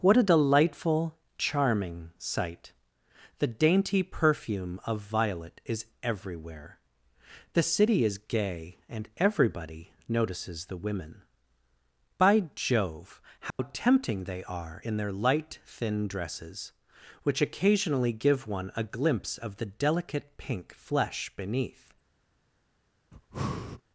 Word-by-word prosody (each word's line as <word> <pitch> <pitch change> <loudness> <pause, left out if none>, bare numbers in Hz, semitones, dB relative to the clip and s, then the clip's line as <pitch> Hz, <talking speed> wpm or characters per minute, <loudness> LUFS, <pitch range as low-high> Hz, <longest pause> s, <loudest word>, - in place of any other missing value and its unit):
What 200 +5 +8
a 250 - +8
delightful, 160 -1 +4 0.2
charming 100 - 0
sight! 85 -1 -4 0.6
The - - +2
dainty 185 - +4
perfume 105 - 0
of 110 -2 -3
violet 100 -5 -2
is 110 -1 -4 0.2
everywhere. 85 -9 -6 0.7
The 170 - +5
city 205 - +4
is 105 -3 +1
gay, 95 -5 -4
and 110 -2 -7
everybody 85 - +1 0.2
notices 95 -7 -2
the 95 - -8
women. 90 -4 -6 1.0
By 200 +2 +7
Jove, 95 -7 -1 0.2
how 130 - -5
tempting 250 - +3
they 90 0 -6
are 85 0 -8
in 115 -2 -3
their 105 -1 -2
light, 130 +10 +1
thin 105 -3 -3
dresses, 90 -5 -7 0.5
which - - +1
occasionally 170 - +3
give 135 +3 +2
one 95 -2 -5
a 115 - 0
glimpse 120 +3 -1
of 110 -4 -9
the 115 - -4
delicate 145 - -2
pink 100 -10 -7
flesh - - -1
beneath! 110 +5 -5
110 Hz, 110 wpm, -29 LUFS, 95-150 Hz, 1.0 s, What